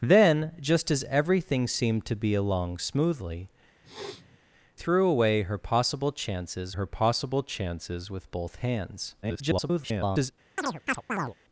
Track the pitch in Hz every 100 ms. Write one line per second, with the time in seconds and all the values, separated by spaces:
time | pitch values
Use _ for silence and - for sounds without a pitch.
0 | 117 202 196 151 156 - 135 165 - 143
1 | 123 139 156 185 - 131 120 - 117 110
2 | - 107 107 104 101 92 87 90 - 139
3 | 165 151 90 82 95 _ _ _ - -
4 | - - - _ _ _ _ - - 180
5 | 196 135 110 107 92 104 - 120 123 135
6 | 143 143 - 92 87 92 92 92 98 -
7 | 113 117 131 135 135 - 92 85 - 87
8 | 92 95 - 87 87 - 123 120 87 98
9 | - - 135 - 139 180 139 170 135 107
10 | 101 95 135 _ _ - 294 160 - 262
11 | - 208 131 - _